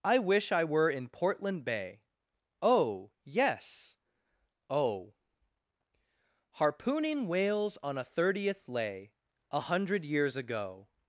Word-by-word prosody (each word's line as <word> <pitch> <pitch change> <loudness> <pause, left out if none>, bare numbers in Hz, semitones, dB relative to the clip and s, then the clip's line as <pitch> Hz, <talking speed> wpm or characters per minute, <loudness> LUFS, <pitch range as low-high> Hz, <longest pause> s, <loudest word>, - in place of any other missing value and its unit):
"I 245 - +6
wish 205 -2 +3
I 165 - +4
were 155 0 +4
in 130 -5 -4
Portland 185 - -2
Bay, 105 -3 -4 0.6
Oh, 95 +1 +3
yes, - - 0 0.7
Oh! - - -1 1.4
Harpooning 265 - 0
whales 205 +3 +1
on 140 -1 -4
a 130 - -3
thirtieth 195 +6 0
lay, 105 -4 -5 0.4
A 145 +1 -1
hundred 185 +2 0
years 145 -2 +1
ago." 105 -6 -6
155 Hz, 110 wpm, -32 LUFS, 120-200 Hz, 1.4 s, I